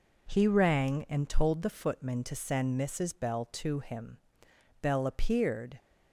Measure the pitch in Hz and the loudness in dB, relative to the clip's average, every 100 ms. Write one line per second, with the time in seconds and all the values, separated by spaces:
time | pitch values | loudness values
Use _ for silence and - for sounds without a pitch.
0 | _ _ - 196 208 202 180 147 135 143 | _ _ -2 2 4 6 4 4 0 -2
1 | - 147 143 - 156 160 208 - 160 - | -2 -2 4 4 4 2 -4 -4 -6 -4
2 | 131 123 123 143 - 135 131 127 139 - | -4 -4 -6 -8 -2 0 0 -2 -4 -4
3 | 180 - 120 117 120 - 156 143 - 113 | -6 -4 -4 -4 -6 -6 -6 -6 -6 -10
4 | 117 120 _ _ - _ _ _ 147 135 | -10 -18 _ _ -20 _ _ _ -2 0
5 | 131 - - 233 196 110 123 131 _ _ | -2 2 2 4 0 -2 -8 -16 _ _
6 | _ | _